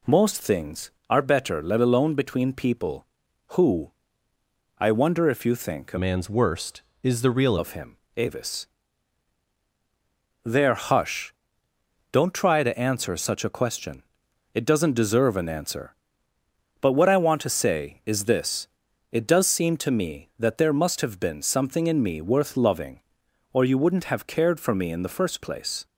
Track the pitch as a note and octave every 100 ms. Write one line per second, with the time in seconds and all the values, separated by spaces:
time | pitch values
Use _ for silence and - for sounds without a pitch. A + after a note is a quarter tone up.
0 | - D#3+ G#3+ - - F#2 D2+ D#2+ - _
1 | _ C3 C#3 C#3 - D#2+ D#2+ A2 A#2+ B2
2 | D3+ C#3+ C3+ C3 B2+ C3 B2+ A#2 E2+ C2+
3 | _ _ _ _ _ - E3+ F2 C#2+ _
4 | _ _ _ _ _ _ _ _ G#2+ A2
5 | D3+ E3+ E3 A#2+ A#2 A#2+ - D2+ - F#2
6 | F#2 F#2 F2 G#2+ G#2+ E2 - - _ _
7 | B2+ A#2+ B2+ B2 C3+ F2+ E2+ E2+ C2 -
8 | _ - A#2 - - - - _ _ _
9 | _ _ _ _ _ _ _ _ _ _
10 | _ _ _ _ A2+ B2+ C#3+ A2 - B2+
11 | D2+ - - _ _ _ _ _ _ _
12 | _ B2 F3+ - F#3+ D#3 B2 - B2+ B2
13 | - E2+ - G2+ - - A#2+ - - C2+
14 | _ _ _ _ _ - A#2 D#3 D#3+ A#2
15 | G#2+ A#2 C3+ F#2+ E2 D#2+ C#2 - - _
16 | _ _ _ _ _ _ _ _ C#3 C3+
17 | F#3 F#3+ E3 D#3 C3+ - A2+ D#2 D2 -
18 | - G#2 G2+ F#2+ - - - _ _ _
19 | _ A#2 A2 E3+ F#3+ - E3 E3 - A#2
20 | E2+ C#2+ - - A2+ - D#3+ C#3+ F3 -
21 | C3+ F#2+ F2 D2+ - C3+ C3+ E3+ E3 D#3+
22 | G#2 D#2 E2+ C3 C#3+ C3 A2+ F2 C#2 B1+
23 | _ _ _ _ _ C3 C3 C3 E3 F3+
24 | - B2 - - E3+ E3 - G2 F2 E2
25 | F#2 - F#3 - - C2+ - - -